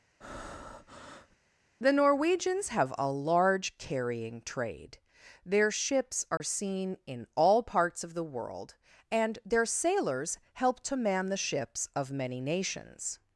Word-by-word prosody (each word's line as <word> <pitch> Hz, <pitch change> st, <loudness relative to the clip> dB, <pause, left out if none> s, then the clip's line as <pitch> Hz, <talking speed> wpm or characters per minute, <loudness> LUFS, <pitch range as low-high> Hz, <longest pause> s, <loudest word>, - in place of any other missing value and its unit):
The 275 Hz, +2 st, +6 dB
Norwegians 350 Hz, +7 st, +3 dB
have 135 Hz, -, 0 dB
a 140 Hz, 0 st, 0 dB
large 175 Hz, +7 st, +2 dB
carrying 120 Hz, -5 st, -5 dB
trade. -, -, -8 dB, 0.4 s
Their 210 Hz, +3 st, +4 dB
ships 260 Hz, +3 st, 0 dB
are 160 Hz, -2 st, -2 dB
seen 190 Hz, +2 st, -3 dB
in 120 Hz, -4 st, -10 dB
all 205 Hz, +10 st, +6 dB
parts 175 Hz, -4 st, +1 dB
of 170 Hz, -1 st, -12 dB
the 170 Hz, -, -3 dB
world, 130 Hz, -8 st, -9 dB, 0.3 s
and 225 Hz, +1 st, 0 dB
their 230 Hz, +3 st, +3 dB
sailors 280 Hz, -, 0 dB, 0.2 s
help 255 Hz, 0 st, 0 dB
to 275 Hz, -, -2 dB
man 195 Hz, -6 st, 0 dB
the 195 Hz, +1 st, -1 dB
ships -, -, -2 dB
of 140 Hz, -1 st, -3 dB
many 125 Hz, -2 st, -5 dB
nations. 170 Hz, +8 st, -4 dB
190 Hz, 125 wpm, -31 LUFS, 140-235 Hz, 0.4 s, The